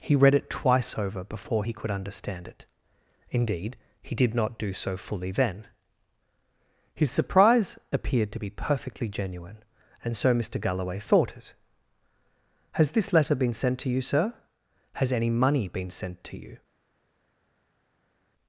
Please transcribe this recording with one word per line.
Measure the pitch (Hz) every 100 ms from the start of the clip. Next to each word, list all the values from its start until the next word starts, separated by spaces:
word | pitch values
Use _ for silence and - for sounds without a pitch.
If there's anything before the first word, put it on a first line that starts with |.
He | -
read | 143 139
it | 135 -
twice | - 131 127 - -
over | 98 95
before | 92 - - 110
he | 101
could | 113 107
understand | 98 98 - - 90 87
it; | - - _ _ _ _ _ _
indeed, | 120 117 87 101 - _ _
he | -
did | 113 120
not | 120 107 -
do | 104
so | 92 - 92
fully | - 98 92
then. | 95 120 92 - _ _ _ _ _ _ _ _ _ _ _ _
His | - 147
surprise | - - 185 208 240 196 - _
appeared | 131 - 123 104
to | 107
be | 101
perfectly | - - 139 - - 110
genuine, | 101 95 90 87 107 _ _ _ _
and | 120
so | 113 135
Mister | 120 113 104
Galloway | 95 92 90 95
thought | - 196 123
it. | - - _ _ _ _ _ _ _ _ _ _ _ _
"Has | - 151
this | 226 -
letter | 165 147
been | 135 123
sent | 120 127 127
to | 131
you, | 127
sir? | 123 143 208 - _ _ _ _ _ -
Has | 127
any | 123 117
money | 117 131 143 95
been | 98 92
sent | - 92 90
to | - -
you?" | 127 120 _ _ _ _ _ _ _ _ _ _ _ _ _ _ _ _ _ _